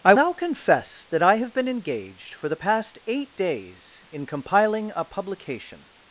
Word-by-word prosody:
I 190 +2 +11
now 290 - +6
confess 345 -5 +1
that 165 0 -1
I 190 +4 +8
have 235 +1 -4
been 260 -1 0
engaged 145 - -6
for 150 - -5
the 160 - -2
past 220 +5 0
eight 270 +4 -4
days 90 - -4
in 145 -3 -9
compiling 210 +9 +2
a 165 - -1
publication. 195 +1 -9
200 Hz, 165 wpm, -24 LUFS, 160-235 Hz, -, I